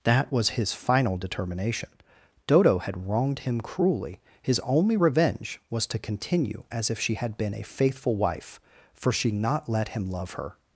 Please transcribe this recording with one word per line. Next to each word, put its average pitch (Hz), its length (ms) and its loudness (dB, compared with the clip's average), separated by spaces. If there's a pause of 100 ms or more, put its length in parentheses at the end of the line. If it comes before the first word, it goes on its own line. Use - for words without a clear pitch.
That 123 280 2
was 120 180 2
his - 240 -2
final 127 440 2
determination. 92 720 -4 (580)
Dodo 143 320 6
had 92 280 -6
wronged 131 320 0
him 120 220 -2
cruelly; 110 580 -2 (220)
his 127 180 0
only 180 380 4
revenge 160 640 2 (100)
was 117 180 -2
to 113 100 -2
continue - 720 -2
as 113 200 -4
if 113 100 -2
she - 140 -2
had 110 240 -4
been 104 180 -2
a 104 80 -8
faithful 131 520 0
wife, 92 460 -2 (340)
for - 160 0
she 113 200 0
not 113 380 -2
let 110 200 0
him 95 220 -4
love 90 220 -6
her. - 240 -8 (180)